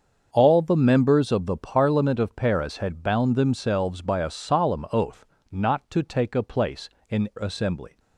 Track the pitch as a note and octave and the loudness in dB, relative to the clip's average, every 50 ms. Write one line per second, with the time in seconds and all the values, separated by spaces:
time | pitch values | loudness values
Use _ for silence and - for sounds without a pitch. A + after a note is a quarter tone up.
0 | _ _ _ _ _ _ - A#2 B2 D3 D#3+ E3+ D#3+ D#3+ F3+ D#3+ C3+ B2 B2+ C3+ | _ _ _ _ _ _ 2 4 6 6 6 4 2 2 2 4 4 6 6 4
1 | C3 C3 C#3+ D3 C#3 - A#2+ G2+ F2+ F2+ F#2 E2+ - - - C3 C#3 C#3+ D3+ D3 | 4 4 4 2 2 0 -2 -2 -2 -2 -6 -6 -6 -2 0 2 2 2 2 0
2 | C#3 C#3 C3+ A#2 A2+ G#2 _ - B2+ A#2+ G#2 E2+ D2 D2+ - - G2 F#2+ E2+ E2 | 0 0 0 0 -2 -4 _ -2 0 0 0 0 -2 -4 -6 -6 -6 -6 -6 -6
3 | E2 G2+ G#2 A#2 B2 B2+ B2 B2+ C3+ C3+ B2+ - - A2+ G#2 F#2+ F#2+ F#2 F#2 F2 | -4 -2 0 0 0 0 2 2 2 0 0 -2 -2 -2 0 0 -2 -2 -6 -6
4 | F2 G2 G2 F#2 E2 D#2 - - - - C#3+ E3 F3 D3 G2+ D2 D2+ - - A2+ | -4 -4 -2 -2 -2 -4 -6 -12 -4 -2 0 0 0 0 -2 -4 -6 -2 -2 -2
5 | G#2 - - - - _ _ _ _ _ - F#2+ G#2 A2 C#3 D3 _ _ - E3+ | -2 -2 -6 -20 -20 _ _ _ _ _ -6 -2 0 0 -2 -2 _ _ -4 -4
6 | D3+ _ - C3 A#2+ A2 - B2+ A2 - - C3 A2+ D2+ - - - - _ _ | -4 _ -2 -2 -2 0 -2 -4 -4 -2 -2 -2 -2 -2 -4 -10 -16 -20 _ _
7 | _ _ G#2+ G#2+ G#2 G#2 _ - G2+ G2 - - A2 G2 F2+ C#2+ C2 - _ _ | _ _ -2 -2 -2 -2 _ -8 -8 -8 -4 -2 -2 -2 -2 -4 -8 -18 _ _
8 | _ _ _ | _ _ _